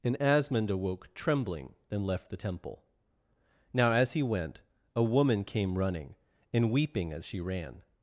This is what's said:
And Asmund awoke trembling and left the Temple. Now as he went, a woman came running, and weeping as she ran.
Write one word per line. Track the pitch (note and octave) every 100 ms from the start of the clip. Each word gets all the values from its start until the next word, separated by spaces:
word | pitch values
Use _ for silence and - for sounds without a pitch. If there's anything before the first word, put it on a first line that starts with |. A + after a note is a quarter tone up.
And | B2 B2+
Asmund | C#3+ D3 C#3 A#2+ G#2+
awoke | F#2+ F#2 F#2 -
trembling | - - C#3+ G2+ D#2+ C2 - _
and | G#2
left | F#2+ F2+ _
the |
Temple. | F#2 G#2 F2 C#2 - _ _ _ _ _ _ _ _ _
Now | B2 A#2+
as | A#2 B2+
he | D#3
went, | C3 G2+ D#2+ - _ _ _
a | A#2+
woman | A#2 B2 C#3+ G#2+
came | G2+ A2 F#2+ F#2
running, | F#2+ F2 C#2 - _ _ _
and | A#2+ A#2
weeping | B2+ D3+ G#2 E2+
as | D#2
she | - F#2+
ran. | F2 F#2 D2 A#1 _ _